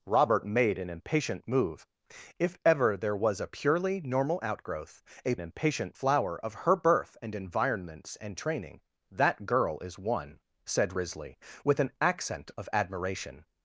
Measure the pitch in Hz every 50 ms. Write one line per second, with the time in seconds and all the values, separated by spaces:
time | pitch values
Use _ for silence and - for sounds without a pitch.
0 | _ 95 104 127 147 113 110 101 - 104 104 120 127 110 95 92 92 90 85 82
1 | _ - - 156 - - 104 - - - 123 135 110 85 78 - - _ _ _
2 | _ _ - - - - - _ 170 175 175 _ _ 165 160 143 127 110 101 92
3 | 110 104 104 98 107 110 101 92 98 - - - - 139 156 175 185 190 190 196
4 | 156 127 127 131 135 147 170 - - 107 104 - _ - 85 78 78 - - -
5 | _ - - - _ 131 123 - 87 85 - - - 156 143 - 104 90 - -
6 | - 135 143 143 107 90 85 - - 113 - - - 170 190 180 - 165 170 107
7 | - - - - - 110 104 101 95 90 85 113 117 135 120 101 90 85 80 78
8 | - - - - 110 104 95 - - 156 160 127 87 73 69 - _ _ _ _
9 | _ _ 98 92 135 170 - - 104 - 120 131 110 85 78 - 87 92 - -
10 | 92 104 120 90 71 71 71 _ _ _ _ _ _ - - 131 107 87 92 92
11 | 90 85 - 78 76 67 - _ - - - - - 139 143 - 135 127 _ _
12 | 147 175 175 180 - - 107 - - - - - 98 - - 107 98 87 95 90
13 | 90 95 95 - - 78 65 71 - _ _ _